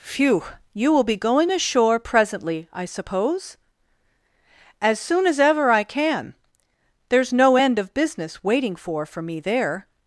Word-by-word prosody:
"Phew!... 275 -2 +1 0.3
You 245 +9 +1
will 290 -4 +4
be 225 -2 -1
going 255 - +1
ashore 235 -11 +2
presently 195 -9 -1
I 180 0 -8
suppose?" 205 - -5 1.2
"As 215 +1 +2
soon 340 - 0
as 305 -5 +1
ever 290 -3 +4
I 220 -2 +5
can. 295 +8 -3 0.7
There's 255 0 +2
no 260 +1 +6
end 255 -4 +3
of 200 +2 -7
business 270 - -4
waiting 230 -2 0
for 155 -3 -7
for 165 +2 -11
me 165 -1 -8
there." 195 - -3
230 Hz, 150 wpm, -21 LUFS, 190-280 Hz, 1.2 s, no